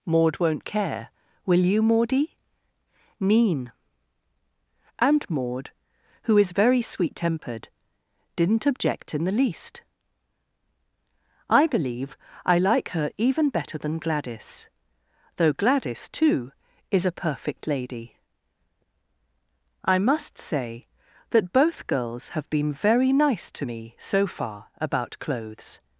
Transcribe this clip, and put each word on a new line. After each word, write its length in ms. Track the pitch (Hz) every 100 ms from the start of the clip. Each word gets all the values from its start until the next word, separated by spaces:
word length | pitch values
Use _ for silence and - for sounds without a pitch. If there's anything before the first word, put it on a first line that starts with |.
Maud 340 | - 165 165 151
won't 260 | 165 156
care, 440 | - 214 185 104 113 _ _ _
will 140 | - 180
you, 220 | 180 208
Maudie}" 560 | 220 226 233 262 302 _ _ _ _ _ _ _ _ _
mean 520 | 190 220 226 147 123 _ _ _ _ _ _ _ _ _ _ _ _ -
And 300 | 156 302 -
Maud, 420 | 151 123 127 - _ _ _ _ _
who 140 | - 208
is 140 | 196
very 300 | 180 226 254
sweet 360 | 226 - 165
tempered, 540 | - 170 160 - 113 - _ _ _ _ _ _
didn't 320 | - 170 220 285
object 460 | 262 - - -
in 120 | 147
the 60 | 175
least. 520 | 208 262 - - - _ _ _ _ _ _ _ _ _ _ _ _ _ _ _ _ -
I 180 | - 320
believe 500 | 208 131 120 135 - - -
I 140 | - 175
like 300 | 190 262 -
her 220 | 170 151 -
even 320 | 240 262 294
better 300 | 170 - 151
than 200 | 151 160
Gladys, 680 | 165 151 131 113 - - - _ _ _ _ _ _ -
though 160 | 160
Gladys, 560 | 143 214 277 135 117 -
too, 440 | - 320 160 123 _ _ _ _
is 140 | 190
a 60 | 180
perfect 560 | - 170 131 - - -
lady. 500 | 139 127 120 117 _ _ _ _ _ _ _ _ _ _ _ _ _ _ _ _ _
I 160 | - 185
must 380 | 208 302 - -
say 500 | - 151 120 117 _ _ _ _ _
that 220 | 226 185
both 340 | 254 320 - -
girls 420 | 135 117 120 -
have 200 | 156 -
been 240 | 151 147
very 400 | 143 202 240 262
nice 380 | 269 294 214 -
to 120 | -
me 320 | 123 117 113 _
so 280 | - 196 196
far 420 | - 117 104 - _
about 380 | 147 139 120 -
clothes. 600 | - 127 110 110 - - _